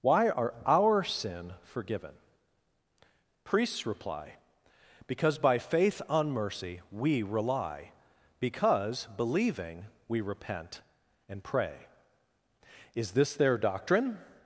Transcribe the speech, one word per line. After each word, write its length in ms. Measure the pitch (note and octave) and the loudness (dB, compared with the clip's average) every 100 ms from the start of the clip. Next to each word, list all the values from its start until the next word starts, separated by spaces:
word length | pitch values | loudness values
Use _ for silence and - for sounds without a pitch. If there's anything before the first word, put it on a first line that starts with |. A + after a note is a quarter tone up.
"Why 280 | B2+ E3+ A#3 | 6 4 4
are 240 | B2+ A2+ A#2+ | 2 -2 -2
our 380 | A#2+ D#3+ G#3+ G#3 | 4 6 6 4
sin 500 | E3+ - G#2 F2 F2 F#2+ | 0 -4 -6 -8 -10 -14
forgiven? 520 | - B2 G2+ G2+ D2+ C#2 _ _ _ _ _ _ _ _ _ _ _ _ | -10 -8 -4 -6 -6 -20 _ _ _ _ _ _ _ _ _ _ _ _
Priests 420 | - G3+ A#3 - | 0 2 2 -2
reply, 520 | A#2+ - G2 D2+ D2+ - _ _ _ _ _ - - | -6 -6 -6 -6 -10 -20 _ _ _ _ _ -20 -10
Because 300 | B2+ D#3 C3+ | 0 0 4
by 220 | C#3+ A#2+ | 2 2
Faith 420 | - D#3+ G3+ - - | 2 2 2 0 -2
on 220 | D#3 D3+ | 0 0
Mercy 500 | B2 G2+ - F2+ F2 - | -2 -4 -4 -10 -10 -12
we 300 | G2+ D3 C3+ | -2 0 0
rely; 680 | G2+ A2 A2+ C3 E2+ D2 D2 _ _ _ _ _ | 0 -2 0 -2 -4 -8 -14 _ _ _ _ _
'Because, 680 | B2+ - A3 B2 G2+ B2 - G2+ | -4 2 2 2 0 -6 -10 -4
believing, 680 | A#2 D#3+ A#3 C3 E2 E2+ G#2 _ - | -2 2 0 -2 -8 -10 -16 _ -4
we 140 | A#2 | -4
repent 600 | G2+ G2+ - F#2 E2 - _ _ _ _ _ | -2 -8 -6 -8 -8 -16 _ _ _ _ _
and 140 | G2 | -14
pray.' 440 | - C3+ F2 C#2 - _ _ _ _ _ _ _ - - - | -2 -2 -2 -6 -20 _ _ _ _ _ _ _ -20 -20 -10
Is 160 | - G#2 | -6 0
this 240 | G#2+ C#3 | 2 2
their 220 | - C#3 A#2 | 4 2 4
doctrine? 600 | G#2 F#2+ - G3 C4 G#3 - - | 0 0 0 2 2 -6 -14 -20